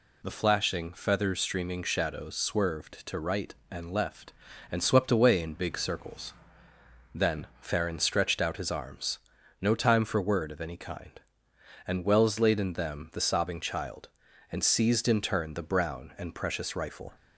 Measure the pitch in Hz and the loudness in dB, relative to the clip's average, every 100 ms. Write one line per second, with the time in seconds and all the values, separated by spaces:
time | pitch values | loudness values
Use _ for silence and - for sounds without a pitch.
0 | _ _ 95 - 107 104 - 90 82 87 | _ _ -10 0 4 4 2 -2 -6 -4
1 | - 98 98 92 - 92 87 90 90 - | 2 2 2 0 -2 -2 -2 -4 -2 -2
2 | 80 76 78 - - 107 95 78 - - | -2 -4 -8 -6 -2 2 2 0 -10 -16
3 | - 90 80 104 - - _ 90 85 98 | -8 -4 -2 -2 -4 -12 _ -10 -4 -2
4 | 90 - - - - - - 90 - 131 | -2 -6 -20 -20 -20 -20 -6 -2 4 4
5 | - 113 123 95 80 76 87 - - 85 | 6 6 6 6 0 -4 -4 -2 -4 -4
6 | - - - - - - - - - - | -8 -12 -16 -16 -20 -20 -20 -20 -20 -20
7 | - - 92 78 - - - 87 85 82 | -16 0 0 0 -8 -16 -2 -2 0 -2
8 | - 104 95 - 85 82 90 78 65 - | 0 2 2 2 0 -2 -4 -4 -6 -8
9 | - - _ _ - _ 98 110 123 113 | -8 -8 _ _ -20 _ 0 4 4 4
10 | 110 107 92 98 78 78 82 90 - 82 | 4 0 2 0 0 -6 -8 -8 -8 -10
11 | - - _ _ _ _ - - - 92 | -10 -20 _ _ _ _ -20 -14 -4 -2
12 | 87 107 113 107 113 107 95 87 82 73 | 4 6 6 6 4 4 0 -2 -4 -6
13 | 73 87 - 90 87 85 - 82 69 52 | -8 -4 0 2 0 -2 -4 -4 -6 -10
14 | - _ _ - _ 90 - - 113 120 | -18 _ _ -20 _ -2 0 4 4 4
15 | - 107 - 95 80 78 80 92 82 65 | 2 0 2 -2 -2 -6 0 0 0 -4
16 | 76 - 87 - 87 - 85 90 76 - | -10 -8 -8 -4 -4 -4 -6 -4 -6 -8
17 | - - _ | -14 -14 _